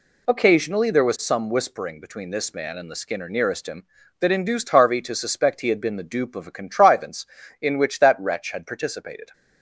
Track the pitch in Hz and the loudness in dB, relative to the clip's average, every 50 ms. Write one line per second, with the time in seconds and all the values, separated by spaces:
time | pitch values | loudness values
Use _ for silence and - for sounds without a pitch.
0 | _ _ _ _ _ - 240 - - 196 175 156 - 151 190 208 233 233 175 147 | _ _ _ _ _ -2 0 4 6 6 6 6 4 0 -2 -2 -2 2 4 4
1 | 131 123 113 - - - 135 117 113 107 113 127 120 - _ - 95 85 80 78 | 4 4 0 -2 -2 -2 -2 -2 0 0 -2 -2 -2 -4 _ -8 -8 -8 -10 -12
2 | 92 - - 107 95 90 95 107 - - - 90 78 76 85 90 87 82 76 - | -18 -14 -12 -12 -10 -8 -6 -6 -6 -8 -8 -8 -10 -8 -10 -10 -12 -12 -12 -12
3 | - _ 110 98 87 85 98 120 120 101 87 - - - 78 87 _ _ _ _ | -10 _ -8 -8 -8 -6 -2 0 0 0 -2 -4 -8 -12 -14 -14 _ _ _ _
4 | _ _ _ _ 175 180 190 190 180 196 240 233 - - - 139 123 117 123 123 | _ _ _ _ 0 0 0 0 -2 -4 -4 -6 -4 4 6 6 6 6 2 -4
5 | 120 - 117 - - 113 - - 147 139 - - - 120 110 104 110 113 104 98 | -4 -8 -8 -8 -6 -8 -4 0 0 -2 -2 -2 -2 -2 -2 -2 -2 -6 -6 -6
6 | 90 82 - 123 127 123 - 101 82 - - - 98 90 - - 202 185 135 - | -10 -6 -6 -6 -6 -6 -8 -14 -14 -12 -16 -14 -14 -8 4 6 8 8 8 4
7 | - 73 - - - _ - - - - _ _ - 143 143 139 139 135 - - | 0 -12 -14 -16 -16 _ -20 -20 -20 -20 _ _ -4 -2 0 0 0 -2 2 6
8 | 143 135 127 95 95 95 87 85 - - - 92 82 - 120 - - 147 - 101 | 6 6 6 4 -2 -4 -4 -4 -6 -10 -10 -10 -10 -12 -8 -6 -6 -8 -8 -10
9 | - 87 73 - - _ _ _ _ _ _ _ | -12 -14 -16 -16 -18 _ _ _ _ _ _ _